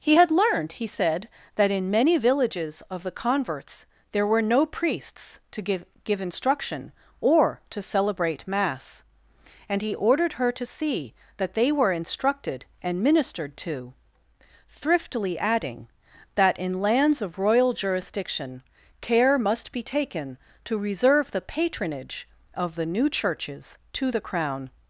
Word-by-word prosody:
He 305 0 +6
had 345 +1 +8
learned, 320 - +3
he 230 - -5
said, 175 0 -1 0.3
that 205 -1 +4
in 190 -1 -1
many 265 +11 +5
villages 230 - +1
of 185 -2 -8
the 185 - -4
converts 250 +7 -3 0.3
there 205 0 +2
were 220 +2 +3
no 240 +7 +4
priests 330 +2 -5
to 215 - -7
give 185 -3 -3 0.2
give 205 -2 -1
instruction 260 +10 -2 0.3
or 315 -4 +4
to 205 - -6
celebrate 190 -7 -1
mass, 190 -9 -2 0.6
and 200 0 -1
he 215 -1 -4
ordered 295 +9 +3
her 245 -1 +2
to 250 0 -6
see 245 - -4 0.2
that 190 +1 -3
they 240 +6 +4
were 265 -10 +3
instructed 180 - -2 0.2
and 180 +1 -2
ministered 245 - +2
to, 130 -6 -7 0.7
thriftily 245 - -1
adding 135 - -1 0.5
that, 190 -3 +4
in 185 +1 -3
lands 265 +6 +4
of 190 -3 -6
royal 235 +6 +4
jurisdiction, 185 - -3 0.4
care 250 +4 +4
must 225 -1 -1
be 245 -3 -4
taken 220 - -3 0.3
to 215 -3 -2
reserve 260 +8 +4
the 190 - -1
patronage 195 - -4 0.3
of 175 -2 -4
the 165 -1 -2
new 220 - +1
churches 300 - -3 0.2
to 265 -2 0
the 225 - 0
crown. 140 -9 -4
205 Hz, 145 wpm, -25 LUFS, 175-260 Hz, 0.7 s, had